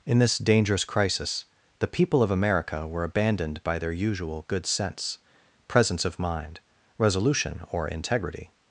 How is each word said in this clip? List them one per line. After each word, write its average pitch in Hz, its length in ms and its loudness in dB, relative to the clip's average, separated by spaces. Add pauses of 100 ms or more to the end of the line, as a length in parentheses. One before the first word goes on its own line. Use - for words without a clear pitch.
In 120 140 4
this 120 180 4
dangerous 107 460 4
crisis - 600 -2 (340)
the 104 80 0
people 165 340 2
of 104 80 4
America 92 580 0
were 85 160 -4
abandoned 85 600 0
by 82 160 -2
their 82 120 -4
usual 87 560 -4
good 95 200 -4
sense, - 500 -6 (500)
presence 107 380 2
of 87 140 -4
mind, 82 400 -4 (400)
resolution, 107 640 0 (100)
or 82 160 -2
integrity. 82 640 -4 (180)